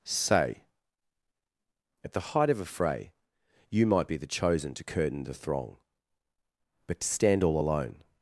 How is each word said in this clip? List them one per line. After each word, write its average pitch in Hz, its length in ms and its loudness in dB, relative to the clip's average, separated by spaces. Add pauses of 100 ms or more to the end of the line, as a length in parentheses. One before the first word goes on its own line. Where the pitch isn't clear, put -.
Say! - 600 0 (1400)
At - 100 -14
the 101 60 -2
height 151 300 2
of 127 100 0
a 92 60 -6
fray, 71 480 -2 (560)
You 110 160 4
might 95 220 4
be 80 100 -4
the 69 100 -10
chosen 76 460 -2
to - 100 -12
curtain 71 420 -2
the 64 100 -8
throng: 65 440 -6 (1080)
But - 140 -6
to - 60 -4
stand 98 360 4
all 78 160 2
alone? 76 460 -2 (180)